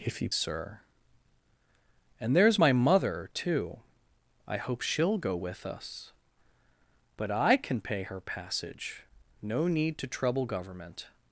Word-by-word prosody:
"If - - -4
you - - -3
sir. - - -2 1.4
And 115 +3 0
there's 210 +4 +7
my 160 -7 +7
mother, 140 +10 +3
too. 170 -5 -2 0.7
I - - -3
hope 125 -2 -5
she'll 185 +8 +1
go 95 - -2
with 90 +1 -8
us. - - -10 1.0
But 105 -1 -4
I 230 - +5
can 130 - -4
pay 100 0 -4
her 95 0 -9
passage; - - -6 0.4
no 120 +11 -1
need 160 -2 0
to 130 - -5
trouble 130 0 -1
government." 90 -3 -9
125 Hz, 135 wpm, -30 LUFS, 100-165 Hz, 1.4 s, there's